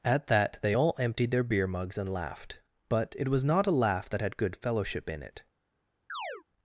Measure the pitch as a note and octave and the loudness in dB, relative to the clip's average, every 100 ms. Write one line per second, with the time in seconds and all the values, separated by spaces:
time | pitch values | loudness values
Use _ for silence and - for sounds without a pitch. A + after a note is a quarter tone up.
0 | - C#3 - A2 G2+ - G#2+ A2 D#3+ - | 2 2 4 4 4 0 0 4 2 2
1 | A#2+ A#2 B2 B2+ A#2+ G2+ F#2+ F#2 F#2 G2 | -2 0 2 2 2 2 2 -2 -4 -4
2 | G2 F#2 D#2 - - - _ _ _ A2+ | -4 -4 -6 -8 -16 -20 _ _ _ -2
3 | A2+ - C3+ C3+ C#3 E3+ G3+ D3 A2 F#2 | -2 -4 0 2 2 2 2 2 2 0
4 | - G2+ G2+ - G2+ - B2 A2+ G2 F2 | -2 -2 -2 -2 -4 -2 -2 -2 -2 -4
5 | - D#2 A#1+ - _ _ _ _ _ _ | -6 -8 -10 -16 _ _ _ _ _ _
6 | _ - G5 C5 _ _ | _ -10 -8 -10 _ _